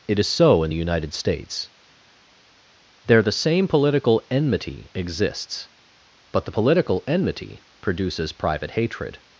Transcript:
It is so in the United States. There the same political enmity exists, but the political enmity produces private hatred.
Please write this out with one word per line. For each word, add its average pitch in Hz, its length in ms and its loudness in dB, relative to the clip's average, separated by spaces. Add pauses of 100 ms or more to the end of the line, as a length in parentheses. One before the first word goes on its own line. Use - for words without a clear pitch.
It 104 120 2
is 101 80 2
so 123 360 4
in 78 80 -2
the 78 60 -2
United 82 380 -2
States. - 580 -6 (1400)
There 113 160 8
the 101 100 0
same 175 360 0
political 139 600 2
enmity 110 640 -2
exists, 87 720 -6 (640)
but - 140 -2
the - 80 -8
political 117 560 0
enmity 117 560 -4 (200)
produces 87 500 -4
private 76 400 -4
hatred. - 480 -6 (200)